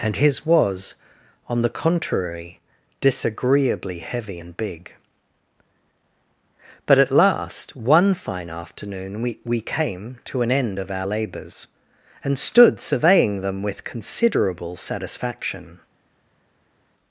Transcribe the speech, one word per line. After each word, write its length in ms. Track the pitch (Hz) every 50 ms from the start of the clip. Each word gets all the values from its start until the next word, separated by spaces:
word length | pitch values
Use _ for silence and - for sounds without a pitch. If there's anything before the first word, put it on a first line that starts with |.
And 160 | - 110 98
his 280 | - 135 151 135 - -
was, 500 | 151 170 160 120 101 98 92 95 - - _ _ _ _ _ _ _ _ _ _
on 140 | - 123 120
the 80 | 117 120
contrary, 880 | - - - 165 180 170 - - - 98 90 85 85 85 82 85 - _ _ _ _ _ _ _ _ _
disagreeably 1000 | - 135 - - - 117 107 - - 127 135 143 139 127 107 90 - 95 90 85
heavy 400 | 85 - - 120 110 104 92
and 200 | 87 87 87 87
big. 360 | - 110 101 87 80 90 - - _ _ _ _ _ _ _ _ _ _ _ _ _ _ _ _ _ _ _ _ _ _ _ _ _ _ _ _ _ _ _ _ _ - - - _ _
But 140 | - 143 127
at 100 | 135 -
last, 640 | 135 147 185 196 - - 87 90 - - - - -
one 400 | 131 110 117 147 170 190 202 185
fine 340 | - - - 95 90 87 85
afternoon 720 | 82 85 87 - - - - 101 98 92 95 98 98 110
we 200 | 117 123 113 - _
we 160 | 117 120 113
came 580 | - - - 151 160 120 92 90 101 120 127 117 _
to 160 | - - 127
an 100 | 120 117
end 260 | 127 139 131 110 95
of 140 | 95 95 92
our 160 | 95 95 95
labours, 640 | 98 107 110 110 95 90 85 82 85 - - - _ _ _ _ _ _ _ _ _ _ - -
and 160 | 139 139 -
stood 400 | - - - 240 247 170 113 104
surveying 600 | - - 147 120 131 170 196 185 131 104 101 98
them 200 | 92 98 95 98
with 220 | 101 104 95 - _
considerable 920 | - - 117 107 - - - 233 226 185 131 107 95 87 82 87 85 90
satisfaction. 1040 | - - - 120 98 92 87 - - - 123 120 - - - - 87 82 82 82 - _ _ _ _ _ _ _ _ _ _ _ _ _ _ _ _ _ _ _ _ _ _ _ _ _ _